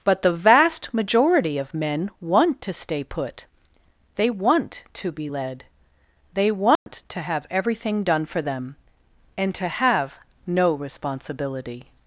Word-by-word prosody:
But 190 -1 +2
the 180 -1 +5
vast 250 - +6
majority 230 - +3
of 135 +2 -7
men 155 +4 -2
want 205 - +3
to 190 - -5
stay 155 -3 -5
put. - - -8 0.7
They 215 +4 +2
want 245 - +1
to 180 - -5
be 150 -1 -8
led. 135 -2 -7 0.7
They 200 +2 +3
want 215 - +1
to - - -6
have 150 -4 -4
everything 210 +1 -1
done 160 -4 +2
for 165 +2 -4
them 135 -2 -6 0.6
and 195 -1 -1
to 185 - -3
have 180 - +1 0.3
no 180 -1 +3
responsibility. 135 -3 -7
180 Hz, 140 wpm, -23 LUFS, 145-215 Hz, 0.7 s, vast